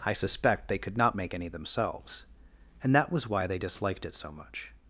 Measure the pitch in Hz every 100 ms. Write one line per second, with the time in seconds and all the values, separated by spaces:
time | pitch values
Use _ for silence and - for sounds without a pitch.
0 | 104 104 - - 123 104 - 98 - 107
1 | 120 104 85 90 85 82 78 - 101 -
2 | - - - - - - - - 131 139
3 | 151 170 120 101 92 92 92 - 101 92
4 | 82 - 78 76 76 - - -